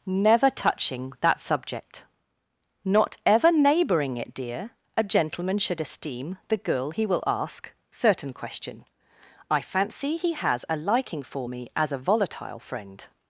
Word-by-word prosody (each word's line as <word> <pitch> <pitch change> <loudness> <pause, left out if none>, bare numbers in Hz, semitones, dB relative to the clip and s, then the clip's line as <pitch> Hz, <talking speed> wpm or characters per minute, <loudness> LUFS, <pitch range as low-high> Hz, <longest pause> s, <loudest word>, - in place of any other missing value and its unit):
"Never 215 +7 +5
touching 130 - 0
that - - +4
subject?" - - -4 0.8
"Not 205 +2 +3
ever 230 +11 +7
neighbouring 285 - +3
it, 120 - -7
dear. 130 - -6 0.3
A 220 - +4
gentleman 180 0 0
should 180 -4 +1
esteem 150 +2 -5
the 220 - +1
girl 135 -7 -2
he 220 +8 -1
will 190 -4 0
ask... - - -2 0.2
certain 180 - +2
question. - - -7 0.7
I - - +3
fancy 220 +11 -1
he 335 0 -1
has 125 - 0
a 160 - +1
liking 170 - -1
for 130 -2 -7
me 125 -1 -8
as 155 -1 +1
a 140 - -2
volatile 200 - -1
friend." 95 -1 -10
185 Hz, 145 wpm, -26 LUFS, 135-220 Hz, 0.8 s, ever